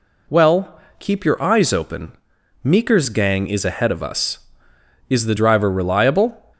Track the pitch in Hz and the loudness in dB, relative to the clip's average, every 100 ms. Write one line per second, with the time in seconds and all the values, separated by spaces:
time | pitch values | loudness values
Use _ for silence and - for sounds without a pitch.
0 | _ _ _ 156 156 175 190 - - _ | _ _ _ 2 4 2 -2 -18 -20 _
1 | - 202 156 120 156 226 156 92 80 80 | -6 -2 0 0 0 2 2 0 -4 -10
2 | 80 - _ _ _ _ 123 190 233 214 | -12 -16 _ _ _ _ 0 0 2 0
3 | 127 110 98 95 98 101 92 - 117 85 | 0 -2 0 0 -2 -4 -4 -2 -4 -4
4 | 76 - - - _ _ _ _ _ _ | -6 -6 -8 -10 _ _ _ _ _ _
5 | _ 123 110 107 110 110 101 95 90 95 | _ -2 0 0 2 2 2 0 0 2
6 | 123 160 233 - _ | 2 2 -2 -4 _